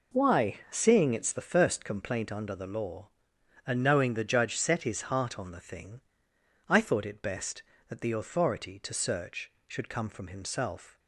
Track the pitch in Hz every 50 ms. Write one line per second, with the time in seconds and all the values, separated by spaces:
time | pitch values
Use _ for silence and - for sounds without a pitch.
0 | _ _ - 254 277 269 208 147 117 98 - - - - - - - 226 240 220
1 | 160 135 113 107 - - - - - - - 175 175 120 - - - - 107 101
2 | - - 123 117 110 - 104 104 107 101 98 90 95 95 98 110 107 90 85 80
3 | - _ _ _ _ _ _ _ _ _ _ - _ - 123 123 127 139 147 143
4 | 135 123 117 110 110 98 - 123 117 107 - - - - 165 170 - 120 104 -
5 | - - 131 131 127 117 - - 95 90 85 85 - - 95 87 - 92 110 123
6 | _ _ _ _ _ _ _ _ _ _ _ _ _ - 170 214 220 - 139 104
7 | 101 104 107 - - 104 95 - - - - - - _ _ _ _ _ 127 -
8 | - 117 113 110 104 - - 170 175 139 104 95 - 92 95 98 - - 113 -
9 | - - 107 87 87 92 - - - _ _ _ _ _ - - 117 - - 120
10 | 110 104 - - 101 87 92 98 92 - - - 131 104 87 - - - _ _
11 | _